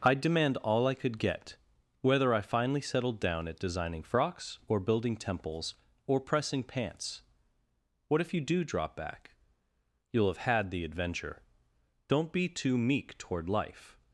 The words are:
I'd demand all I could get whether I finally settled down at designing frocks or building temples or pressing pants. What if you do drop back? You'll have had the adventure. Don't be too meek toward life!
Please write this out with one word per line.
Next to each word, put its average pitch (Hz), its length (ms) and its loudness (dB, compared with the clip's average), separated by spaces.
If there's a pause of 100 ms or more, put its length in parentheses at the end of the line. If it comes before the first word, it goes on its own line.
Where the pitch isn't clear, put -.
I'd 135 180 4
demand 156 360 4
all 113 300 2
I 131 80 2
could 120 240 -2
get - 380 -2 (440)
whether 131 320 4
I 107 80 2
finally 123 400 0
settled 127 380 -2
down 82 280 0
at 80 120 -8
designing 85 420 -2
frocks - 640 -2
or 107 140 2
building 113 360 0
temples 80 580 -6 (320)
or 135 140 2
pressing 143 440 -2
pants. - 580 -8 (840)
What 156 140 2
if 170 100 -6
you 175 80 0
do 165 240 0
drop 80 320 -4
back? - 400 -10 (760)
You'll 107 160 4
have 87 100 0
had 110 320 0
the 87 140 -4
adventure. 82 580 -4 (680)
Don't 160 240 2
be 180 160 0
too 127 300 0
meek 120 400 0
toward 85 300 -4
life! - 500 -4 (160)